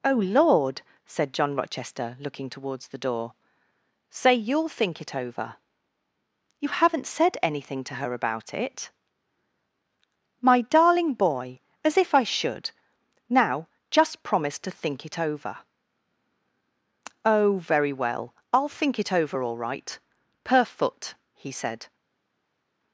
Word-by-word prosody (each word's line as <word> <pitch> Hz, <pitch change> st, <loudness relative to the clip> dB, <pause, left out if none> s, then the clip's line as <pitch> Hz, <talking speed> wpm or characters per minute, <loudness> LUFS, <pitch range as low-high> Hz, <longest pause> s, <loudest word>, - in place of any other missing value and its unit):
Oh 270 Hz, -3 st, +4 dB
Lord!" 195 Hz, -, +4 dB, 0.2 s
said 150 Hz, -5 st, -3 dB
John 145 Hz, 0 st, 0 dB
Rochester, 125 Hz, -1 st, -6 dB
looking 140 Hz, -2 st, -9 dB
towards 135 Hz, -1 st, -9 dB
the 135 Hz, -, -12 dB
door. 120 Hz, -3 st, -4 dB, 0.7 s
"Say 255 Hz, 0 st, +5 dB
you'll 270 Hz, +8 st, 0 dB
think 205 Hz, -, -2 dB
it 155 Hz, -, -11 dB
over."" 125 Hz, -2 st, -7 dB, 1.0 s
You 290 Hz, -, -3 dB
haven't 330 Hz, -3 st, +3 dB
said 340 Hz, +3 st, +2 dB
anything 140 Hz, -3 st, -2 dB
to -, -, -9 dB
her 135 Hz, -1 st, -4 dB
about 110 Hz, -2 st, -4 dB
it?"" 245 Hz, +6 st, -5 dB, 1.5 s
My 250 Hz, -1 st, +7 dB
darling 330 Hz, +4 st, +5 dB
boy! 130 Hz, -, -1 dB, 0.2 s
As 310 Hz, +2 st, +2 dB
if 370 Hz, -6 st, +4 dB
I 275 Hz, -, +7 dB
should! 215 Hz, -, -2 dB, 0.6 s
Now 230 Hz, -, +3 dB, 0.2 s
just 315 Hz, 0 st, +3 dB
promise 145 Hz, -1 st, -1 dB
to 185 Hz, -, -8 dB
think 160 Hz, -5 st, -6 dB
it 155 Hz, +2 st, -9 dB
over,"" 150 Hz, -3 st, -4 dB, 1.7 s
Oh, 210 Hz, -2 st, +5 dB
very 150 Hz, -5 st, +1 dB
well, 120 Hz, -1 st, -4 dB, 0.2 s
I'll 265 Hz, +4 st, +4 dB
think 280 Hz, -4 st, -1 dB
it 210 Hz, -2 st, -2 dB
over 155 Hz, -7 st, 0 dB
all 115 Hz, -1 st, -4 dB
right 120 Hz, +4 st, -7 dB, 0.4 s
per 255 Hz, -1 st, +5 dB
foot -, -, -4 dB, 0.2 s
he -, -, -11 dB
said. -, -, -7 dB
165 Hz, 130 wpm, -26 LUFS, -, 1.7 s, My